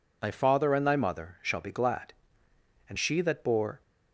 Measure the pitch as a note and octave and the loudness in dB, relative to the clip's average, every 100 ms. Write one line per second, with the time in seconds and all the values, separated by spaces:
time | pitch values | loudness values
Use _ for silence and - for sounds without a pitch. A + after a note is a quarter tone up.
0 | _ _ G#2+ - C3 C#3 D3 C#3 C#3+ C#3+ | _ _ -8 0 2 4 4 2 2 2
1 | G2+ E2 E2 - - G2 G2 - B2 F#2+ | 0 -2 -12 -8 -6 -4 -6 -2 -2 -2
2 | - _ _ _ _ _ _ _ - G2 | -10 _ _ _ _ _ _ _ -12 -6
3 | - D#3 F3 D3 - A2+ G#2+ - _ _ | -2 0 0 -2 0 0 0 -8 _ _
4 | _ | _